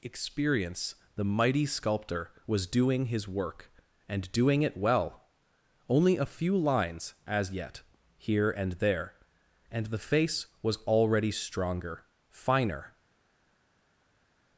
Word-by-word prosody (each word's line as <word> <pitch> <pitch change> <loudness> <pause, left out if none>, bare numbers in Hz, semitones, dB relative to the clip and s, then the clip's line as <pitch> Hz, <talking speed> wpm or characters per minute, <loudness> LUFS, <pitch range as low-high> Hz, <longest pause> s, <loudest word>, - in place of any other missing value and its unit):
Experience, 125 -7 -1 0.2
the 105 - -4
mighty 115 +8 +3
sculptor, 105 - -2 0.2
was 100 -4 0
doing 130 +4 +2
his 110 -3 -3
work, 95 +1 -6 0.3
and 95 -2 -5
doing 140 +6 +4
it 150 - 0
well; - - 0 0.6
only 175 +8 +6
a 140 - 0
few 180 +7 -1
lines 120 - 0
as 100 -2 -1
yet, 95 -2 -9 0.3
here 105 -1 +1
and 95 -3 -2
there, 95 -1 -1 0.6
and 115 -1 -3
the 110 0 -4
face 155 - +2 0.2
was 110 -1 +1
already 110 -1 +4
stronger, 90 -4 -4 0.2
finer. 125 - 0
110 Hz, 115 wpm, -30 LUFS, 95-130 Hz, 0.6 s, only